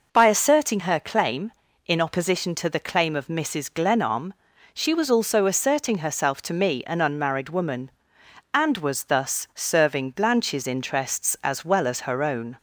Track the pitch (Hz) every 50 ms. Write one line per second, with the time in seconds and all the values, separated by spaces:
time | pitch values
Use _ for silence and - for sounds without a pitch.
0 | _ _ _ 226 226 220 208 - - - 294 302 285 - 226 196 160 185 175 151
1 | _ - - 220 180 127 113 135 190 226 _ _ _ _ _ _ _ - 170 165
2 | 165 160 - 180 170 185 185 - - 180 170 - - 165 - 156 _ - - 175
3 | 165 160 156 143 131 - 165 160 147 - - 156 135 - _ 170 165 190 233 233
4 | 156 110 107 120 151 190 - _ _ _ _ _ - - _ - - 311 320 330
5 | 311 262 240 226 220 - - 214 196 196 190 - - 269 294 294 - - 220 175
6 | 151 156 151 - - 139 139 - - - 170 175 196 190 143 123 - - 165 170
7 | 165 147 147 147 147 139 135 135 135 143 156 185 180 156 131 123 131 135 _ _
8 | _ _ _ _ - - - - _ _ - 285 311 311 269 190 151 143 135 -
9 | - - 147 131 135 - - - - _ _ - - - - 165 156 147 - 143
10 | 131 131 127 - 208 226 240 240 - - - 139 - 131 127 131 127 - - 135
11 | 131 - - - - - - - - 139 135 - - 160 196 190 156 123 123 -
12 | - - 123 131 147 151 135 117 117 117 123 -